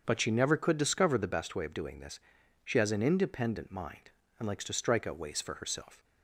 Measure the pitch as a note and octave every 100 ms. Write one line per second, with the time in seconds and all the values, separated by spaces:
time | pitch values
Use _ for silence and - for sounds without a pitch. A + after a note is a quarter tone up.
0 | - A2+ - A2+ C3+ D3+ - D3+ D3 -
1 | F#3 B2 F#2+ E2+ - G2 D2+ - D2 C#2+
2 | C#2+ - _ _ _ _ - B2+ G#2+ G#2+
3 | B2 F#3 G3 - A#2 F#2 C#2+ F#2+ D#2+ -
4 | - _ _ _ A2 G2+ - G2+ - A#2
5 | E2+ D#2 D#2 D2 - - - - - -
6 | _ _